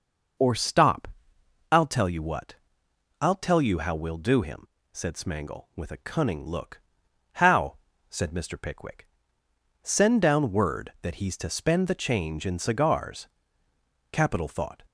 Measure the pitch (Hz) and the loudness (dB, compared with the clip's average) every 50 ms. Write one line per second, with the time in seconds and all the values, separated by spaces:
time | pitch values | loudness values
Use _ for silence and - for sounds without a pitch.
0 | _ _ _ _ _ _ _ _ 131 123 117 - - - - 170 156 131 - - | _ _ _ _ _ _ _ _ 2 2 2 0 -4 0 4 6 6 6 4 0
1 | - - - - _ _ _ _ _ _ _ _ _ _ - 165 160 143 - 123 | -8 -16 -18 -18 _ _ _ _ _ _ _ _ _ _ 4 4 4 4 0 0
2 | 101 90 87 80 78 80 78 - - - - _ _ _ _ _ _ _ _ _ | 0 0 0 -2 -4 -4 -6 -6 -8 -14 -20 _ _ _ _ _ _ _ _ _
3 | _ _ _ _ 143 165 196 - - - 175 165 143 110 92 80 78 90 82 78 | _ _ _ _ 0 0 0 0 0 2 4 4 4 2 2 0 0 -4 -4 -4
4 | 80 82 80 82 80 113 135 127 87 76 64 - - _ _ _ _ _ _ - | -4 -6 -6 -4 0 2 2 2 2 -2 -8 -14 -16 _ _ _ _ _ _ -6
5 | - 90 78 - - 95 80 76 76 - - - - _ _ - 80 - 76 - | -6 -6 -6 -6 -6 -6 -6 -6 -6 -8 -10 -14 -16 _ _ -10 -10 -10 -10 -12
6 | _ - - 165 156 117 - 71 69 - 85 76 - _ - - _ _ _ _ | _ -6 -2 0 0 0 -2 -4 -6 -6 -6 -8 -8 _ -20 -20 _ _ _ _
7 | _ _ _ _ _ _ _ - 175 185 175 107 73 69 - - _ _ _ _ | _ _ _ _ _ _ _ 4 4 6 6 4 0 -2 -8 -16 _ _ _ _
8 | _ _ - - 95 78 78 87 85 - - 73 - 80 73 - - - - - | _ _ -6 -4 -4 -4 -4 -6 -6 -6 -10 -8 -8 -10 -10 -10 -14 -16 -16 -18
9 | - _ _ _ _ _ _ _ _ _ _ _ _ _ _ _ _ - - - | -20 _ _ _ _ _ _ _ _ _ _ _ _ _ _ _ _ -4 2 4
10 | 196 214 247 233 175 151 147 151 151 113 90 104 104 82 64 52 - - _ _ | 6 6 6 4 4 4 4 4 2 2 2 2 2 2 0 -4 -10 -12 _ _
11 | - 87 82 - 101 95 - - - 85 - - _ 156 165 185 185 175 185 - | -8 -8 -6 -4 -4 -6 -4 -6 -6 -6 -6 -2 _ 0 2 2 2 0 -2 -4
12 | - - 123 101 82 78 80 78 - 98 87 87 - - 113 107 147 160 117 69 | -2 -2 0 0 0 -2 -4 -4 -4 -4 -4 -2 -2 -2 0 2 2 2 2 0
13 | - - - - - _ _ _ _ _ _ _ _ _ _ _ _ _ _ _ | -2 -10 -14 -16 -18 _ _ _ _ _ _ _ _ _ _ _ _ _ _ _
14 | _ _ - - 156 151 - 87 80 71 - - 73 - - - - _ | _ _ 0 0 0 2 0 -2 -4 -4 -4 -6 -6 -6 -8 -18 -20 _